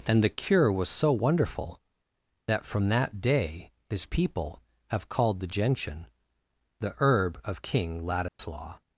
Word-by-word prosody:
And 110 -1 +5
the 105 - +5
cure 175 - +4
was 95 -2 0
so 155 -1 +6
wonderful 150 +5 0 0.7
that - - 0
from 100 -1 -1
that 115 -3 0
day 90 - 0 0.2
his 100 -5 -2
people 90 - -3 0.3
have - - -4
called 110 -5 +1
the 95 - -6
gentian 100 - -1 0.7
"The - - -5
Herb 115 -11 +3
of - - -7
King 85 -1 -2
Ladislaw." 90 0 -4
105 Hz, 140 wpm, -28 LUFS, 90-130 Hz, 0.7 s, so